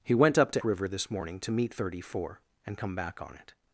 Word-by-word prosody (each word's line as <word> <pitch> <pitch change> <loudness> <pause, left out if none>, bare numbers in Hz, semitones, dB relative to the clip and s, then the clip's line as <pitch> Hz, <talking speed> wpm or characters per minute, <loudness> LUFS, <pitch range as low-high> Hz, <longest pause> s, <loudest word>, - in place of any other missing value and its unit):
He 120 - +3
went 150 +5 +7
up 145 - +7
to - - 0
River 100 -3 0
this 95 0 -3
morning 95 -2 -6
to 115 - -4
meet 115 0 0
Thirty 90 -2 -5
four - - -7 0.2
and 105 0 -9
come 100 -5 -5
back 90 -2 -6
on - - -12
it. - - -21
100 Hz, 255 wpm, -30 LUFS, 95-115 Hz, 0.2 s, went